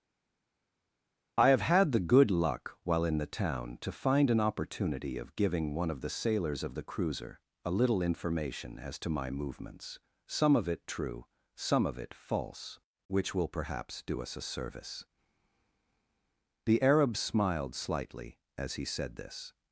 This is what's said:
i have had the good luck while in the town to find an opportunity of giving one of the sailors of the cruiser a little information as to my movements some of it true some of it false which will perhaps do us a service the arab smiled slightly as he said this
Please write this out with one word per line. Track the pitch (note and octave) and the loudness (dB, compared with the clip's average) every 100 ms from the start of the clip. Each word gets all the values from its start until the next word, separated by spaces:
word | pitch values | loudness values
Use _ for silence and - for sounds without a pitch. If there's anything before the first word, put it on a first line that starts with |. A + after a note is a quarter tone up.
| _ _ _ _ _ _ _ _ _ _ _ _ _ - | _ _ _ _ _ _ _ _ _ _ _ _ _ 4
i | B2 | 6
have | B2+ | 6
had | G2 F3 F3+ | 4 4 4
the | A#2+ | 2
good | F2 B2+ B2 | 6 6 8
luck | F2 E2 A#1+ - - | 4 2 -2 -8 -8
while | E2+ E2 | 0 2
in | E2+ D#2 | 4 2
the | D2+ | 0
town | - F2+ C2 A#1+ A#1+ | -2 -2 -2 -6 -6
to | - | -8
find | - C3+ C#3 C3+ | -2 0 4 4
an | A2+ | 4
opportunity | G#2+ - D#2+ - F#2 C2+ C#2 B1+ | 2 0 -6 -2 -2 -2 -4 -6
of | A#1+ - | -8 0
giving | G2+ E2 D2+ | 0 2 0
one | D2+ F2 | 0 -2
of | C#2+ | -2
the | D2 | -6
sailors | - A#2 G#2+ E2 C#2+ | -4 0 0 0 -2
of | D2+ | -4
the | C2+ | -6
cruiser | - - E2+ C#2 A#1 G#1+ _ _ | -8 -2 -2 -2 -8 -14 _ _
a | F2+ | -4
little | F#2+ B2 G#2 | 2 2 2
information | F2 E2 F2 E2 D2 - B1+ A1 | 0 0 -2 -2 -4 -6 -10 -10
as | C2+ - | -10 -8
to | F2+ | -4
my | D2+ C2 | -2 -4
movements | C#2 C#2+ - A1 - - - _ _ _ | -4 -6 -6 -12 -14 -16 -16 _ _ _
some | - D3+ C3+ | 0 4 4
of | E2+ | 2
it | E2+ | -4
true | - - C#2 A#1 - _ _ | -4 -4 -4 -6 -12 _ _
some | - - C#3 F2 | -10 -2 0 0
of | A#1+ | -4
it | - | -12
false | - - G#2 A1 - - - _ _ _ | -14 -4 -4 -4 -10 -14 -16 _ _ _
which | F#2+ - | 0 0
will | F#2 E2 | -2 -2
perhaps | E2 D2 C2+ - - | -2 -4 -6 -6 -12
do | - C2+ | -6 -6
us | B1 | -4
a | - | -8
service | - - A#1+ A1+ - - - _ _ _ _ _ _ _ _ _ _ _ _ _ _ _ | -8 -6 -8 -10 -12 -14 -16 _ _ _ _ _ _ _ _ _ _ _ _ _ _ _
the | - A2 | 2 4
arab | C3 D3+ C#3 G#2+ | 6 6 4 0
smiled | - G#2+ G2 E2 C2+ - | 0 2 2 0 -2 -6
slightly | - D#2 B1+ A#1+ A#1 - _ - | -2 -2 -2 -10 -12 -14 _ -8
as | C2+ | -6
he | - C#2 | -4 -6
said | - C2 G#1+ | -4 -6 -8
this | G1+ - - _ _ | -12 -14 -16 _ _